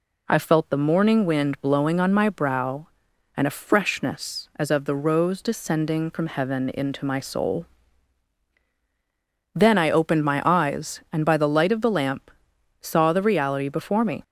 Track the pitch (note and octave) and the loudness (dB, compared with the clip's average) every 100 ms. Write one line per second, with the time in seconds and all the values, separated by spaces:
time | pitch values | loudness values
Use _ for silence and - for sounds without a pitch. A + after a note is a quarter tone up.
0 | _ _ - D#3 - D#3+ - C#3+ D3 F3 | _ _ 0 0 4 2 2 -2 2 4
1 | G#3 A3 F3+ D3+ C#3+ C#3 C#3 C#3+ D3+ F3 | 4 4 2 0 0 -2 0 2 2 2
2 | F#3 G3+ G#3+ - C#3+ C3 C3 C3+ D#3+ _ | 2 2 0 0 -2 0 -4 -6 -12 _
3 | _ _ _ - C#3+ - - G#3 F#3 - | _ _ _ -4 -4 -4 0 2 2 -6
4 | C3+ E2+ - - - - D3 D3 C#3+ C#3+ | -6 -8 -12 -12 -14 -8 -2 -2 0 -2
5 | D3+ D#3+ F3 F#3+ - A3+ - D#3 D#3 D#3+ | 0 2 0 -2 -6 -6 -4 -2 -2 -2
6 | D#3+ - E3 - C3 C3+ C3 - C#3 C3+ | -4 -6 -6 -4 -4 -2 -4 -4 -6 -6
7 | C#3+ C3+ - - E2 F#2+ F3 _ _ _ | -4 -6 -6 -4 -4 -4 -8 _ _ _
8 | _ _ _ _ _ _ _ _ _ _ | _ _ _ _ _ _ _ _ _ _
9 | _ _ _ _ _ E3 G#3+ G#3 D#3 D#3+ | _ _ _ _ _ 4 4 6 2 2
10 | D#3+ D#3+ D3 C#3+ - F3 D3 C#3+ D#3 - | 2 0 0 0 2 2 0 -4 -10 -14
11 | _ E3 D#3 D#3 D3 D3+ F3+ A3+ A#3 F#3 | _ -2 0 2 2 2 2 0 0 0
12 | C3+ C#3 _ _ _ _ _ _ - E3 | -2 -6 _ _ _ _ _ _ -2 2
13 | D#3+ F3 G#3 F3+ C#3 C#3 C#3 - - G#3 | 2 2 0 0 -2 -2 -4 -6 -2 -2
14 | A3+ C#3 - | -2 -4 -10